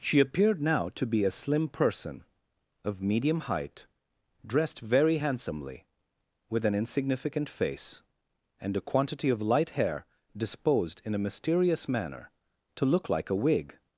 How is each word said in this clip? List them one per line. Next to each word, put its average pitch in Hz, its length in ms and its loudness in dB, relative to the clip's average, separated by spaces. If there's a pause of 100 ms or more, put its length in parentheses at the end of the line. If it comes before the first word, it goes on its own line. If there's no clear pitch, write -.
She - 160 4
appeared 165 440 2
now 143 320 0
to - 100 0
be 110 180 2
a 95 60 4
slim 151 400 -2
person, - 540 -2 (600)
of 95 200 -4
medium 120 380 2
height, 80 440 -6 (580)
dressed 139 360 -2
very 143 400 4
handsomely, 78 720 -4 (600)
with 113 160 0
an 104 80 4
insignificant 135 760 -2
face, - 520 -4 (600)
and 98 160 -2
a 95 40 0
quantity 135 480 0
of 110 140 0
light 123 280 2
hair 87 360 -2 (300)
disposed 107 680 0
in 107 100 -4
a 101 40 -2
mysterious 165 680 0
manner 80 420 -6 (460)
to - 80 0
look 156 240 2
like 80 200 0
a 98 60 0
wig. 104 420 0 (220)